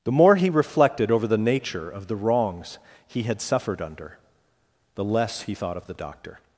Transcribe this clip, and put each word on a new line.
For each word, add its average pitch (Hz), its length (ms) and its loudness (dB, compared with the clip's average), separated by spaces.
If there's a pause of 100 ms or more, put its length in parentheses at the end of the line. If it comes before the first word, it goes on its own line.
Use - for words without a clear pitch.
The - 80 -2
more 170 240 8
he 185 140 2
reflected 143 640 2
over 117 160 2
the 110 100 2
nature 110 520 -2
of 98 180 -12
the 110 80 -4
wrongs 101 640 -2 (260)
he 120 180 -6
had 110 160 -4
suffered 104 420 -2
under, 78 360 -12 (800)
the 98 80 -4
less 110 400 -2
he 107 100 -8
thought 90 260 -6
of 87 100 -12
the 90 80 -12
Doctor. - 440 -14 (200)